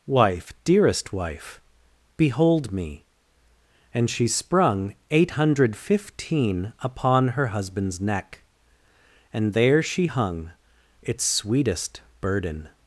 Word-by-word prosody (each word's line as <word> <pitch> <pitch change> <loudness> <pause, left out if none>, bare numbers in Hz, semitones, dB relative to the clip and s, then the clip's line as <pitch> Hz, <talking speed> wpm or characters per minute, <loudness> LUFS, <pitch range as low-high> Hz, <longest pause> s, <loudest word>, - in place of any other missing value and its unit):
Wife, 105 -10 +2
dearest 185 - +3
wife, 85 -6 -8 0.6
behold 160 -3 +3
me!", 85 -7 -8 0.9
and 120 0 +1
she 120 0 0
sprung 115 - +1 0.2
eight 165 +3 +4
hundred 140 -7 +2
fifteen 135 - -2
Upon 130 -1 +1
her 140 -2 +1
husband's 95 -3 -5
neck, 100 -1 -5 0.9
and 110 -2 -1
there 130 +8 +5
she 180 +3 0
hung 90 - -3 0.5
Its - - -4
sweetest 110 - 0 0.2
burden. 90 -6 -4
115 Hz, 105 wpm, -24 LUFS, 95-145 Hz, 0.9 s, there